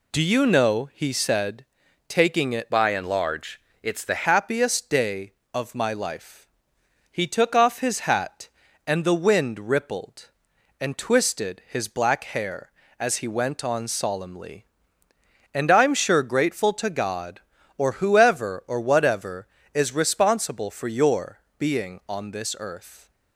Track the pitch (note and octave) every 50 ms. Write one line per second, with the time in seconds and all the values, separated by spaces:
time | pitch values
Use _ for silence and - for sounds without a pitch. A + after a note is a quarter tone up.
0 | _ _ - D3+ D#3+ E3+ A3 C4 C#4+ B3+ F#3 C#3 B2 A2+ G#2+ A2 C#3 C#3 _ _
1 | D#3 C#3 B2+ - - - A#2+ G#2 G2+ G2+ G#2+ A#2+ - _ _ _ _ _ _ _
2 | _ _ - F3 E3+ E3+ E3 E3+ C#3+ C3 A#2+ A2+ - _ - A2 A2 G#2+ G#2 G2
3 | F#2 F#2 G2 G2 F2 D#2+ D#2+ D#2 - - - _ _ _ _ _ - A2+ G#2+ -
4 | - - F#2+ - - E3 E3+ G3 - - A3+ A3+ B3 A#3+ - - _ _ C#3+ C3+
5 | A#2 G#2 G2 F#2+ G2 G2+ _ _ _ _ - B2 A#2+ - - B2 A2+ A2 A2 G#2
6 | G2+ F2 D#2+ - - - - - _ _ _ _ _ _ _ _ _ _ _ _
7 | _ _ _ - F3+ - - A3+ A3+ A#3+ - A#3 A#3 A#3+ - - - B3+ G#3+ -
8 | - D#3 B2 G2+ F#2 - _ _ - _ _ _ _ _ _ _ _ - D3+ E3+
9 | D#3+ E3+ F3 E3+ E3 G#3 G#3+ F#3 C#3+ B2 A2 G#2 G#2 A2 C3+ C#3+ - - G#2+ F2+
10 | - - _ - - _ _ _ _ _ _ _ _ _ _ _ C3 C#3 C3+ -
11 | - - A#3 B3+ A#3 - - - G#2+ F#2 F#2 - _ _ - B2+ A2+ G#2+ _ A#2+
12 | A#2+ A#2 C3+ - - - - B2+ G#2+ G2 F2 - - _ _ _ _ _ _ _
13 | A#2+ B2+ - - C3 A#2 G#2+ A#2 B2 C3 C#3 - - B2+ A#2 A2+ A2+ A2+ - -
14 | - G#2+ G2+ F#2+ F#2 F2+ F2+ F2+ F2 D#2+ D#2 F2 _ _ _ _ _ _ _ _
15 | _ _ _ _ _ _ _ _ _ _ - C#3+ D3 D3+ F3+ G#3 B3+ C#4+ C#4+ -
16 | - - F3+ D3+ C3 A#2 A#2+ C3 D3+ E3+ - - - G#3+ G#3 - - G#3+ E3 C#3
17 | A2 F#2+ F#2 F2 F2 F2 F2+ - _ _ _ _ _ _ _ - C#3 C3+ - -
18 | F#3 G3+ G3+ G#3 A3+ A#3+ G3 C3 A#2 G2+ F#2 F#2 _ - B2 B2 A2+ A#2+ C#3 D#3
19 | D3+ C3+ A2 G2 G2+ G2 F2+ F2+ G2+ _ _ _ _ _ _ D3 C#3+ B2 B2+ D3+
20 | D#3+ - - - G3+ G3+ A#3 G#3+ - - C3 G#2+ G#2+ G2+ - - - A#2+ A2+ A#2+
21 | D3 D3 B2 F#2+ F2 - - _ _ _ _ _ D3 D3+ C#3+ B2 G2+ F#2 F#2 F#2
22 | _ - G2+ G2+ G#2 G#2 G2 G#2 A2+ - - - G#2+ G2 E2+ F#2 - - - -
23 | _ _ _ _ _ _ _